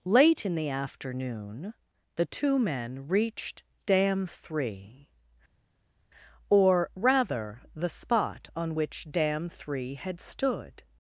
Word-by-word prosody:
Late 260 - +7
in 175 -3 0
the 155 -2 -1
afternoon 130 - -6 0.4
the 170 - +3
two 275 +7 +1
men 135 - -2
reached 215 +4 0 0.2
Dam 195 -1 +3
Three, 130 - -7 1.4
or 190 -3 +6
rather 185 - +2
the 175 +3 -2
spot 230 +5 -1
on 165 -1 -3
which 155 0 -3
Dam 155 +1 0
Three 140 -5 -6
had 185 +3 -7
stood. 270 -1 -3
165 Hz, 110 wpm, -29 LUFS, 135-195 Hz, 1.4 s, Late